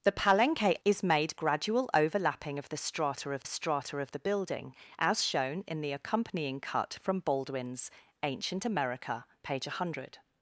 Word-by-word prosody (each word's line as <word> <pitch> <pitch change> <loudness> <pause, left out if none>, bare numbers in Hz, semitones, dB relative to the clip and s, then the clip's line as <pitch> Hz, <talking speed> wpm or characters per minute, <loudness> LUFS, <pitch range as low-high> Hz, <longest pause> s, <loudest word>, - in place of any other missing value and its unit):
The 200 - +7
Palenque 205 - +5
is 205 -1 +4
made 155 -2 +4
gradual 210 - +1
overlapping 155 -2 +2
of 145 - -8
the 155 - -5
strata 145 -2 -2
of 135 -1 -4
strata 145 -3 -2
of 140 -2 -4
the 145 - -7
building, 185 -5 -2 0.2
as - - +4
shown 140 +8 +1
in 160 -1 -4
the 145 -1 -2
accompanying 150 -3 -2
cut - - -2
from 190 -1 -1
Baldwin's 135 -4 -2 0.3
"Ancient 180 - -2
America," 125 - -2 0.2
page 135 -3 -3
one - - -5
hundred. 165 -7 -5
155 Hz, 155 wpm, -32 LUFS, 140-190 Hz, 0.3 s, The